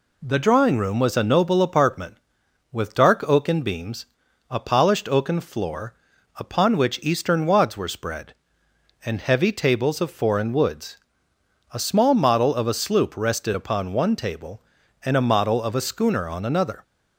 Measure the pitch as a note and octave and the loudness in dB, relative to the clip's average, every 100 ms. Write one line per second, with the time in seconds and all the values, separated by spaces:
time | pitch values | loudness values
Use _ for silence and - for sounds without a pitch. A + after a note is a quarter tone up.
0 | _ _ C3 C3+ C#3 B3 C4+ B2 G2 G#2+ | _ _ -4 0 4 4 4 2 0 0
1 | B2+ - G#2+ D3+ F3+ F#3 F3+ D#3 C3+ - | 0 2 2 2 4 2 2 2 2 0
2 | E2+ _ _ _ _ _ _ A#2 G#2 - | -14 _ _ _ _ _ _ -6 -4 4
3 | C#3+ G#3+ - C#3+ C#3+ E3 A2+ E2+ F2+ - | 4 4 2 0 2 -2 -2 -6 -8 -12
4 | - _ _ _ _ B2 - B2 E3+ G#3 | -16 _ _ _ _ -8 0 2 4 2
5 | - C#3 C3+ E3+ - A2+ F2+ D#2 A#2 _ | 0 -2 0 -6 -6 -6 -6 -6 -12 _
6 | _ _ _ - - - G3+ G3+ B2 - | _ _ _ -18 -6 0 2 2 0 0
7 | D3 E3+ - E3 D#3+ G3+ C#3+ G#2 F2+ - | -4 -4 -2 0 2 2 2 -2 -8 -8
8 | F2 D#2 - _ _ _ _ _ _ _ | -10 -10 -14 _ _ _ _ _ _ _
9 | - A2 - B2+ G3 A3 C#3 B2 C3 D3+ | -8 -6 0 2 2 0 0 0 -2 -4
10 | E3+ - A2+ G#2 A2 C3 A#2+ D2+ - - | -8 -2 0 0 -2 0 -2 -2 -18 -20
11 | _ _ _ _ _ _ _ A#2 - G3 | _ _ _ _ _ _ _ -8 -2 2
12 | B3+ B3+ C3+ A#2 B2+ B2 A2+ A2+ - G#3 | 4 4 4 4 2 0 -2 -4 -2 0
13 | A2 - A2+ A2+ - G2 - G#2 F#2 G2+ | 0 -2 -2 -2 -4 -4 -4 -4 -2 -2
14 | F3+ A3+ G#2 D#2+ E2 G2+ _ _ _ _ | -2 -2 -4 -8 -14 -16 _ _ _ _
15 | C3 C3+ B2 G#2+ G#2 A#2 A2+ B2 - - | -2 0 2 2 2 0 -2 -4 -6 -2
16 | A3+ B2+ E2 E2+ G#2+ E3+ D3 - _ _ | -2 0 -4 -6 -4 -2 -4 -8 _ _
17 | _ | _